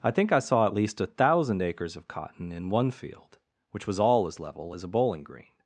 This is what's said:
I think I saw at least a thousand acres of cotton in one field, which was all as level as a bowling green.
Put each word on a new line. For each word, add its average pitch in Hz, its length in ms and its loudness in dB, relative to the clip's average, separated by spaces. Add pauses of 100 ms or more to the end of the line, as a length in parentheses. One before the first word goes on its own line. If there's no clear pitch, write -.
I 117 60 4
think 202 220 2
I 156 80 6
saw 120 260 4
at 101 100 0
least 104 280 0
a 95 60 0
thousand 135 540 2
acres 85 360 -4
of 76 100 -18
cotton 85 460 -10
in 87 160 -8
one 123 240 2
field, - 460 -18 (320)
which - 140 -10
was 98 140 -2
all 110 280 4
as 78 120 -8
level 80 360 -12
as 87 100 -12
a 90 60 -10
bowling 104 340 0
green. 62 240 -20 (180)